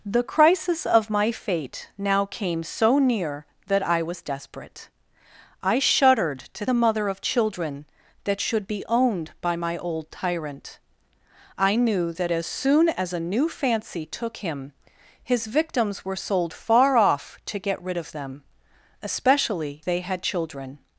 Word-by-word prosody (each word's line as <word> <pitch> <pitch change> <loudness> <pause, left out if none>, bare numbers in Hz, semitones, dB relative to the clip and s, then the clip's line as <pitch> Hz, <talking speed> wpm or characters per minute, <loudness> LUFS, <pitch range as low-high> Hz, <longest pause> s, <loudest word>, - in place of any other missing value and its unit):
The 240 +4 +1
crisis 335 +5 +4
of 220 -1 +4
my 210 +2 +2
fate 175 - -5
now 200 0 +1
came 180 -5 -4
so 225 - +3
near 185 - 0 0.2
that 195 -1 +2
I 170 -2 +2
was 175 +1 -6
desperate. 140 -1 -10 0.7
I 195 +5 +2
shuddered 260 - +4 0.2
to 205 - -6
the 250 -2 +2
mother 220 -3 +2
of 195 0 -4
children 175 - -1 0.4
that 200 -1 -1
should 215 -4 -1
be 210 -2 -4
owned 230 -9 +1
by 175 -1 0
my 170 0 -3
old 160 -2 -6
tyrant. 160 -6 -5 0.8
I 195 +2 +3
knew 210 -8 +1
that 175 +1 -3
as 165 -1 -1
soon 295 +5 +3
as 185 - -1
a 175 - -3
new 210 - 0
fancy 225 - -2
took 230 +7 -6
him, 145 -7 -6 0.5
his 245 -3 0
victims 235 -8 -1
were 190 0 -4
sold 180 -4 -1
far 255 +4 +4
off 195 -11 +3
to 205 - -4
get 195 -1 -3
rid 180 -1 -4
of 165 - -7
them; 140 -1 -9 0.6
especially 180 - +1
they 180 0 -1
had 185 0 -5
children. 145 -6 -4
195 Hz, 155 wpm, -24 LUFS, 165-230 Hz, 0.8 s, crisis